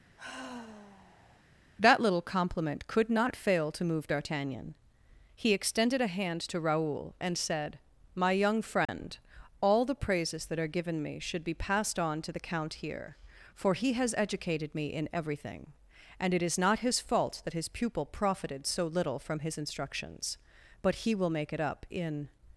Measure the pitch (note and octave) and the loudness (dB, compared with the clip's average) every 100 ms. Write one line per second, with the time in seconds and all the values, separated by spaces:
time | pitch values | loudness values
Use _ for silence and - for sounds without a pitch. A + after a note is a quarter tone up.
0 | - - - C4 C4 B3 A3+ G#3+ G3+ G3 | -20 -16 -12 -10 -10 -12 -12 -16 -18 -20
1 | - - - - - - - - A3 C4 | -20 -20 -20 -20 -20 -20 -20 6 8 8
2 | A3+ F3 - F#3+ F3+ - D#3+ C#3 - A3 | 6 4 2 0 2 0 -2 -4 0 2
3 | A3+ A3+ B3 - - F3+ D3+ - F3 D#3+ | 2 2 2 0 2 2 2 0 0 0
4 | - D3 - D3+ C#3 A#2 - - - _ | 0 -2 0 -4 -4 -6 -10 -14 -20 _
5 | - - - - A3+ G3 - - A#3 C4 | -20 -20 -20 0 2 2 2 2 2 4
6 | A#3 F3 F#3 E3+ - F3+ D#3+ D#3 D#3 C#3 | 0 0 0 0 0 0 2 2 2 -2
7 | - - F3+ F3 - D#3+ D3+ - _ _ | -8 -6 -4 -2 0 -2 -2 -8 _ _
8 | - - F#3 F#3+ G3+ A3 - G3 D3 F2+ | -12 0 2 4 4 2 0 0 0 -2
9 | - - - - - - G3+ A3 B3+ C4+ | -10 -14 -18 -20 -20 0 4 4 4 -2
10 | - F3+ D#3+ D#3 - D#3+ D#3+ F3 E3+ E3 | 2 2 0 -4 -4 -2 0 0 -2 -2
11 | D3 D3 - F3 E3 D#3+ - G3+ G#3 - | -4 -6 -4 -4 -4 -4 0 0 2 0
12 | E3 D3+ D#3 E3 - E3 D#3 - D#3 - | 0 -2 -6 -10 -4 -2 -2 -6 -8 -8
13 | - - - - - - G3+ F3+ B3+ A#3+ | -10 -16 -20 -20 -20 0 2 4 2 2
14 | B3 A3+ G3+ F#3+ - D#3 D3+ D#3+ D3+ D#3+ | 0 0 0 -2 -2 -2 -2 -4 -4 -2
15 | D3+ E3+ D#3 D3 A2+ E2 G2 - - - | -2 -2 -2 -6 -6 -12 -14 -20 -20 -20
16 | - - F#3 F3+ F3 F3 F#3 A3 B3 A#3 | -20 -2 2 2 2 2 2 4 2 0
17 | - A3 C#3+ - - E3 D#3+ - A#3+ - | 2 2 2 -2 -6 -6 -6 -4 -2 -2
18 | C#3+ - G3+ F#3 D#3 C3+ C#3 - E3 E3+ | -4 0 0 0 -4 -6 -4 -2 0 0
19 | D#3+ B2+ - D#3 D#3 D#3 D3 - C#3 - | 0 -2 -4 -4 -4 -4 -6 -6 -6 -6
20 | - - - - - - - - F#3+ F3+ | -8 -8 -8 -8 -14 -20 -20 -2 0 2
21 | A3+ G#3 F3+ D#3+ D3+ D#3 D3 - - - | 0 2 2 0 -2 -2 -2 -4 -8 -6
22 | E3 D3 C#3+ _ - | -4 -4 -8 _ -20